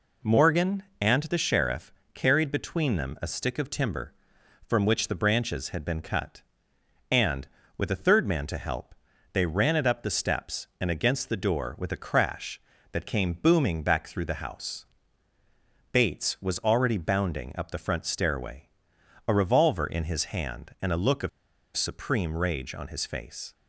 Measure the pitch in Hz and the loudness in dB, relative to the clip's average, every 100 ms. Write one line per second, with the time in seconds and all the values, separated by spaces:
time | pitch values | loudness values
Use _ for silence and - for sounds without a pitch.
0 | _ _ 113 113 160 156 185 196 - _ | _ _ 2 6 6 6 0 -2 -8 _
1 | 104 131 151 175 - 98 64 65 - - | 2 2 0 -2 2 0 0 -4 -8 -20
2 | _ - 135 147 147 143 - 165 151 90 | _ -2 2 2 0 -4 -4 -2 0 0
3 | 65 76 82 - 127 139 135 - 127 69 | -2 -6 -8 -4 -4 -4 -6 -2 -2 -4
4 | 62 _ _ _ _ _ - 110 101 113 | -8 _ _ _ _ _ 0 2 4 2
5 | - 87 104 113 117 69 - 85 76 80 | 0 0 2 2 0 -4 -4 -6 -2 -4
6 | - 82 71 - _ _ _ _ _ _ | -2 -4 -4 -18 _ _ _ _ _ _
7 | _ 127 95 67 67 _ _ - 98 - | _ 2 2 0 -8 _ _ -6 -2 0
8 | - 214 123 80 71 80 - 62 - - | 4 4 4 -2 -2 -6 -4 -6 -8 -20
9 | _ _ _ 98 87 85 127 160 123 117 | _ _ _ 0 2 2 2 2 0 0
10 | 107 - - 76 - - - _ 90 80 | -2 -2 -2 -4 -4 -12 -14 _ -4 0
11 | 120 135 - 107 101 78 62 69 85 87 | 0 0 -4 -2 0 0 -4 -6 -6 -6
12 | - 127 87 - - - _ _ _ - | 0 0 0 -4 -12 -14 _ _ _ -8
13 | - 110 90 85 160 170 123 80 78 78 | -2 0 0 2 4 4 2 0 0 0
14 | - - 82 78 64 50 - - _ _ | 0 -8 -4 -4 -6 -10 -12 -12 _ _
15 | _ _ _ _ _ _ _ _ _ 123 | _ _ _ _ _ _ _ _ _ 2
16 | 110 - - - 95 90 110 117 127 107 | 2 0 -6 -4 -4 0 2 2 2 0
17 | 82 98 95 78 64 - - 87 - 85 | 2 0 0 -2 -6 -8 -6 -6 -2 -2
18 | - - 87 69 58 62 _ _ _ _ | -4 -2 0 0 -6 -12 _ _ _ _
19 | _ - - 101 92 127 165 90 76 82 | _ -8 2 2 4 6 4 2 -2 -2
20 | 80 78 - 95 69 58 73 - 92 85 | -2 -2 -4 -4 -4 -8 -14 -6 -2 2
21 | 104 139 - _ _ _ _ - - - | 2 0 -4 _ _ _ _ -6 -6 -8
22 | - 127 85 80 90 71 - - 71 - | -2 -2 0 0 -2 -2 -6 -10 -10 -8
23 | - 69 55 - - _ | -8 -8 -10 -14 -16 _